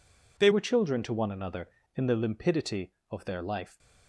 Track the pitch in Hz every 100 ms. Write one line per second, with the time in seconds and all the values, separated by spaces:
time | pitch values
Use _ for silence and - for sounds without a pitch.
0 | _ _ _ _ 202 202 - 240 180 127
1 | 110 113 107 98 95 90 85 _ _ -
2 | 127 117 113 107 175 160 - 101 87 _
3 | _ 101 - 90 87 101 90 - _ _